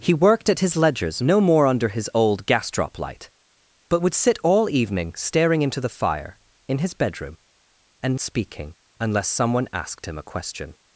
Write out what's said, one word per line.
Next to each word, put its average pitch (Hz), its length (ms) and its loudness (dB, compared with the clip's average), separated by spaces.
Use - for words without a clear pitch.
He 175 120 4
worked 202 340 4
at 185 120 0
his 185 140 0
ledgers 139 460 0
no 165 180 4
more 160 280 6
under 123 220 2
his 104 260 -6
old 107 320 2
gas 117 260 0
drop - 260 -4
light, 71 320 -10
but 170 120 2
would 175 120 0
sit - 280 2
all 202 280 4
evening 98 440 -2
staring 165 480 0
into 135 200 -2
the 123 100 -4
fire, 78 460 -4
in 135 80 0
his 175 160 -4
bedroom, 78 440 -6
and 127 180 -2
speaking - 560 -6
unless 104 280 0
someone 120 460 0
asked - 320 -8
him 76 140 -10
a - 100 -16
question. 76 460 -10